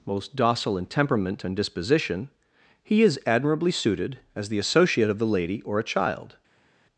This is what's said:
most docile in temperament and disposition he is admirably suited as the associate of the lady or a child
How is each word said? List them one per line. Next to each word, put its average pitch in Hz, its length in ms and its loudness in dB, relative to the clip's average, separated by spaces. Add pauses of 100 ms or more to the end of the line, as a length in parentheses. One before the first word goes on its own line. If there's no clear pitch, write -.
most 101 300 -6
docile 117 420 0
in 90 100 -4
temperament 113 560 0
and 92 120 -4
disposition 104 720 -2 (540)
he 214 200 2
is 165 220 4
admirably 151 460 2
suited 107 480 -2 (160)
as 104 140 -8
the 107 100 -2
associate 113 500 2
of 104 100 -2
the 113 60 2
lady 95 360 0
or 104 180 -2
a 110 40 -2
child - 540 -4 (600)